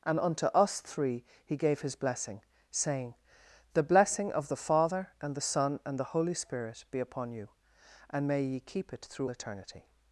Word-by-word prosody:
And 160 0 +2
unto 170 -3 +2
us 200 +2 +5
three 125 -5 -2 0.2
He 150 - -3
gave 145 -1 +2
His 140 -3 -4
blessing, 125 -6 -3 0.3
saying" 130 -5 0 0.6
The 160 - +5
blessing 200 +5 +6
of 150 -2 -1
the 140 - -2
Father 165 +4 +2
and 145 -1 -4
the 145 - -1
Son 140 0 +2
and 140 -2 -4
the 135 - -4
Holy 165 +2 +2
Spirit 120 -8 -5
be 130 - -2
upon 125 -1 -5
you, 110 -3 -11 0.6
and 140 0 -1
may 140 -1 +2
ye 130 -1 -2
keep 190 +8 -7
it - - -11
through 135 -2 -4
eternity." 105 -6 -10
140 Hz, 185 wpm, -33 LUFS, 125-160 Hz, 0.6 s, blessing